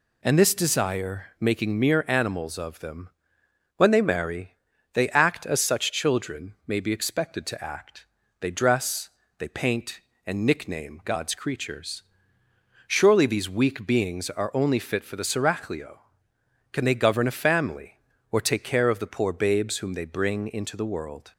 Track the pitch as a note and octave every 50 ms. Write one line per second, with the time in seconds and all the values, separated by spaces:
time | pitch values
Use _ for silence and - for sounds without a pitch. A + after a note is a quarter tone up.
0 | _ _ _ _ - A#2 C#3 D#3+ G3+ - - - F3 D#3 - C#3 G#2 F#2+ F#2+ F#2+
1 | F#2+ F#2+ F#2+ G2 - - _ _ A2+ A#2 A2+ - A2+ G#2+ G#2 G#2+ B2 C#3+ D#3 D#3
2 | D3+ - B2+ C3 A#2+ G#2 F#2+ F2+ D#2+ D#2+ - F2+ E2+ E2 D#2+ - - D#2+ D#2 E2
3 | F#2 - _ _ _ _ _ _ _ _ _ _ _ _ _ _ E3+ G#3+ A3 G#3+
4 | A3 - F2+ F2 E2+ E2 E2+ F2 F#2 - _ _ _ _ _ _ _ _ _ B2+
5 | B2+ B2 - C#3+ D#3 F3 - - - - C#3+ - - - B2+ A2+ - - - -
6 | - D3+ B2 B2 - - D#2+ D2+ D#2+ F#2+ G#2 _ _ - G#2 G2+ F#2+ G#2+ A2 A2
7 | - - - E3 D#3+ - - G#2 - - - - E2 D#2 D2+ - - - _ -
8 | - _ _ _ _ _ _ _ - F2+ F2+ - B2+ B2+ B2 B2+ - - - -
9 | - - _ _ _ _ _ _ - D2+ _ - - B2+ A#2 A#2 - - - -
10 | _ _ _ _ _ G2 F#2+ G2+ G#2 B2+ D3+ - - - F2+ D#2+ D2 C#2+ D2 D#2+
11 | _ - G#2+ E2 D#2+ - - - - D3 C3+ - - - D2+ C#2+ D#2+ - - -
12 | _ _ _ _ _ _ _ _ _ _ _ _ _ _ _ _ - _ - -
13 | F#3+ G3+ G#3+ G3+ D3 A#2 A2 G#2 F#2 F#2+ F#2 G#2 C3 C3+ C3 - G#2 F#2+ B2 A#2+
14 | G2+ F#2 F2 F2+ F#2 - - F#2+ G2+ - - C3 C#3+ D3 C3+ A#2 - - - G2+
15 | - - - F#2+ G2 - - B2+ C3 D#3 F3 - - - - D2+ C#2 - - -
16 | _ _ _ _ _ _ _ _ _ _ _ _ _ _ - - B2+ B2+ B2+ A#2
17 | A#2 A2+ G#2+ A#2+ A#2+ B2+ - - - D3+ E3 E3+ D3+ G2 D2+ C#2+ C#2+ - _ _
18 | _ _ _ _ _ _ - A2 - - - G#2+ - - - B2 B2 A#2+ A2+ G2
19 | G#2 - - - G#2+ G2 F2+ F2 G#2+ G2+ G2+ G#2 G#2+ G#2+ - - G#2+ F#2+ F#2 F2+
20 | E2+ D#2+ - F#2+ G2 G2+ G#2 G#2 G#2 G#2+ - A2 G2+ - - G2+ G#2+ A2 G2+ E2
21 | D#2 D2+ D2 D2 _ - _